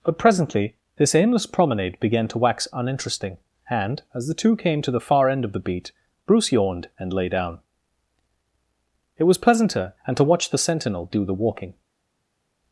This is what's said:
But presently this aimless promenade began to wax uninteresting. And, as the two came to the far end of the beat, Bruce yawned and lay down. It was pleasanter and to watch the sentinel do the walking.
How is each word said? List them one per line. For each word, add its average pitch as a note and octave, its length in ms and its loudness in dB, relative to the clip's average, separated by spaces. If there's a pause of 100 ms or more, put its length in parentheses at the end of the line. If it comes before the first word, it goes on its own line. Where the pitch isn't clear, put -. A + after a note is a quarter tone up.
But E3 140 -2
presently D#3 580 2 (220)
this D3 180 2
aimless G#3+ 300 2
promenade G#2+ 540 0
began A2+ 300 0
to - 80 -6
wax A#2 360 0
uninteresting. B2 640 -6 (320)
And, A2+ 320 -4 (120)
as B2 140 -8
the D#3+ 60 -4
two A3 240 2
came D#3 240 -2
to C#3+ 100 -4
the A#2+ 80 -2
far C#3 300 2
end C3+ 160 -2
of G#2 80 -8
the G2 60 -4
beat, F2+ 340 -6 (340)
Bruce G#3+ 240 4
yawned F#2+ 380 0 (100)
and F#2 140 -6
lay F#2 160 -2
down. F2+ 300 -4 (1600)
It D#3+ 60 0
was F3+ 140 4
pleasanter A3 560 2 (120)
and B2+ 120 -2
to C#3+ 80 4
watch E3+ 260 2
the C#3 60 0
sentinel A#2 480 -2
do G#2 200 -2
the G2 80 -2
walking. F#2+ 420 -4 (960)